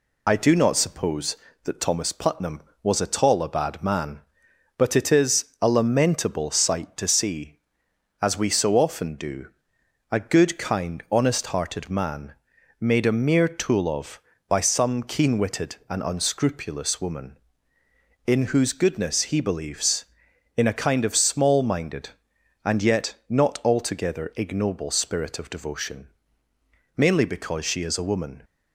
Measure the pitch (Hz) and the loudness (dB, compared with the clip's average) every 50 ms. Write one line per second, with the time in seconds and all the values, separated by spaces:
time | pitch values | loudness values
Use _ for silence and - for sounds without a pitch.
0 | _ _ _ _ _ 104 107 107 - 143 170 175 139 95 - - - - - - | _ _ _ _ _ 2 2 4 4 4 4 6 4 4 4 2 -2 -2 -4 -4
1 | - 87 78 73 73 - - _ - - _ _ _ - 80 - - - 87 85 | -2 -2 -2 -2 -4 -8 -8 _ -16 -20 _ _ _ -8 -6 -2 -2 -2 -2 0
2 | 82 - - _ - 160 - - 92 82 78 73 - _ _ _ - 101 98 - | -2 -6 -8 _ -4 -4 -2 -2 -6 -6 -8 -10 -16 _ _ _ 0 0 0 0
3 | 92 - - - - 139 117 87 82 76 - 78 76 73 71 76 87 98 101 90 | -2 -4 0 2 4 4 4 2 0 -2 -2 -2 -2 -2 -6 -4 -2 -2 -2 -2
4 | 78 73 73 73 _ _ _ _ _ _ _ _ _ _ _ - 127 123 - 135 | -2 -6 -10 -16 _ _ _ _ _ _ _ _ _ _ _ 0 2 4 4 0
5 | - - 151 143 139 127 - - - _ _ _ 104 117 120 117 113 117 123 135 | 2 4 4 4 4 4 0 -2 -2 _ _ _ 2 4 4 4 4 4 2 2
6 | 151 175 165 - - 95 - 82 76 76 - - - - 85 85 80 - _ - | 2 2 2 0 -2 -4 -4 -4 -6 -2 0 0 0 0 0 -2 -4 -10 _ -6
7 | 98 92 - - - 104 87 76 73 71 _ _ _ _ _ _ _ _ _ _ | -2 0 0 0 0 -2 -4 -6 -10 -12 _ _ _ _ _ _ _ _ _ _
8 | _ _ _ _ 104 101 98 101 107 101 - - - 107 101 120 151 160 - - | _ _ _ _ 0 0 0 0 0 0 0 0 2 4 4 4 4 2 -2 -6
9 | 92 82 76 71 76 73 67 67 67 - _ _ _ _ _ _ _ _ _ _ | -8 -8 -6 -8 -8 -8 -8 -10 -12 -16 _ _ _ _ _ _ _ _ _ _
10 | _ _ 113 110 101 - - 165 175 170 - - - - 110 98 87 87 82 - | _ _ -4 -4 0 4 6 6 6 4 2 -8 -4 -2 -2 -2 -2 -6 -8 -10
11 | - _ - 117 123 127 120 - - - - 92 85 - - 95 - - 95 95 | -4 _ 2 2 4 2 0 0 -4 -4 -4 -4 -2 -2 -6 -10 -6 -4 -2 -2
12 | 95 82 73 73 71 69 - _ _ _ _ _ _ _ _ _ 113 117 117 117 | -2 -2 -6 -8 -12 -16 -18 _ _ _ _ _ _ _ _ _ 0 2 2 4
13 | 110 117 110 113 123 143 160 170 170 165 165 - - - 123 101 87 85 76 71 | 4 2 2 2 2 4 4 4 4 2 0 -6 0 2 2 2 2 0 -2 -4
14 | 69 - - - _ _ _ _ _ _ 98 95 - - - - 123 123 123 123 | -6 -12 -18 -20 _ _ _ _ _ _ 0 2 2 0 2 2 0 0 0 -4
15 | 117 - - - 156 139 123 104 101 95 - - 85 73 - - _ _ 90 95 | -6 -4 0 2 2 4 4 2 0 -2 -2 -6 -8 -8 -8 -18 _ _ -6 -4
16 | - 85 90 87 - - - - 147 139 143 - - - 76 71 71 - - - | -4 -4 -4 -2 -4 -4 -2 0 -2 -2 -2 -4 -10 -10 -8 -6 -6 -6 -6 -4
17 | 92 90 82 69 67 65 71 _ _ _ _ _ _ _ _ _ _ _ _ _ | -6 -6 -6 -8 -12 -14 -18 _ _ _ _ _ _ _ _ _ _ _ _ _
18 | _ _ _ _ _ - 123 131 131 113 - 139 131 123 - - 175 190 - 104 | _ _ _ _ _ 0 2 2 2 2 2 2 2 2 0 0 0 0 2 0
19 | 95 82 - - - - 151 151 127 104 87 80 80 76 73 - - - - - | -4 -2 -2 -4 -2 0 -2 -2 0 0 -4 -4 -6 -8 -8 -4 -2 -2 -2 -2
20 | - _ _ _ _ _ _ _ _ _ _ - 117 113 104 - - 147 135 131 | -8 _ _ _ _ _ _ _ _ _ _ 2 2 2 0 0 0 0 2 2
21 | 113 107 - - - - - 143 139 139 139 139 131 113 95 85 82 78 69 71 | 0 0 0 0 0 0 2 2 2 4 4 4 2 0 -2 -2 -4 -6 -10 -10
22 | - - - _ _ _ _ _ _ _ _ _ _ - 107 104 98 113 113 107 | -12 -14 -20 _ _ _ _ _ _ _ _ _ _ 0 0 2 4 2 2 2
23 | - - - _ _ _ 113 131 147 - - - - 120 120 120 - - 104 - | -2 -6 -12 _ _ _ 2 2 2 2 0 -2 0 0 0 2 0 -6 -6 -4
24 | - 87 80 82 80 - _ - 107 87 92 98 104 101 92 80 76 71 - - | -4 -4 -4 -4 -8 -8 _ -6 -6 -4 -2 -2 -2 -2 -2 -4 -6 -4 -4 -4
25 | - - - 87 78 76 - - 80 - - 82 - 76 73 - - - 71 67 | -2 -2 -4 -4 -4 -6 -8 -12 -10 -10 -12 -10 -8 -8 -8 -6 -8 -10 -10 -14
26 | 67 - _ _ _ _ _ _ _ _ _ _ _ _ _ _ _ _ _ - | -16 -20 _ _ _ _ _ _ _ _ _ _ _ _ _ _ _ _ _ 2
27 | 139 175 190 165 120 85 92 85 - - 85 80 78 - - 90 85 82 82 - | 4 4 4 4 2 0 -2 -8 -6 -6 -6 -4 -4 -4 -4 -4 -4 -4 -4 -4
28 | 87 95 101 92 80 69 67 73 - _ _ _ _ _ | -2 -2 -2 -2 -4 -8 -12 -18 -20 _ _ _ _ _